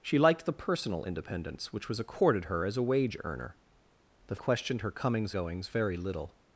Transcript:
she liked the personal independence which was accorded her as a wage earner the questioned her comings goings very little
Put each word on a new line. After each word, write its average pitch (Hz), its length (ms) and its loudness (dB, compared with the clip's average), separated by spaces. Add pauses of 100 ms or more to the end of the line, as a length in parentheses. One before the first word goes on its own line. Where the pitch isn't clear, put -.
she - 160 2
liked 160 280 6
the 165 80 0
personal 104 520 -2
independence 85 680 -6
which - 160 -6
was 110 100 -2
accorded 110 460 4
her 87 180 0
as 104 140 0
a 127 40 0
wage 127 420 2
earner 67 340 -8 (720)
the 117 80 -4
questioned 120 480 0
her 107 80 -2
comings 113 440 0
goings 90 360 -4
very 104 280 0
little 87 400 -6 (180)